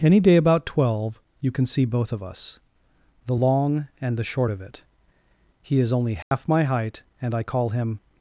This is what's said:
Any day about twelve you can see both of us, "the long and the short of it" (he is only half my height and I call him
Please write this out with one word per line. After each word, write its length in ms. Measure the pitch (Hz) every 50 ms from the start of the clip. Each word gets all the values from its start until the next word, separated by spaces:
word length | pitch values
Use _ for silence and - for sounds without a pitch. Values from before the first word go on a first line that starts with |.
| 160
Any 160 | 156 185 214
day 160 | 180 190 175
about 300 | 170 156 165 165 170 -
twelve 560 | - - 151 135 120 113 107 107 113 113 _ _ _ _ _
you 100 | - 131
can 160 | 123 - 127
see 180 | 123 - 143 131
both 260 | 117 117 120 117 -
of 120 | 120 104 95
us, 340 | 92 - - - - - _ _ _ _ _ _ _ _ _ _ _ _ _ _
"the 80 | 123 127
long 560 | 113 127 127 135 135 143 143 147 151 147 - _ _
and 160 | 135 123 120
the 80 | 113 110
short 260 | - - 135 127 113
of 140 | 104 92
it" 200 | 95 92 - - _ _ _ _ _ _ _ _ _ _ _ _ _ _ _ _
(he 200 | _ - 139 135
is 120 | 123 113
only 220 | 127 123 120 117 110
half 340 | 95 - _ 135 131 -
my 180 | - 160 165 156
height 360 | 135 131 120 113 113 - - _ _ _ _
and 120 | 127 120
I 100 | 117 117
call 280 | 113 - - 127 120 113
him 280 | 104 123 120 113 110 104 _ _ _ _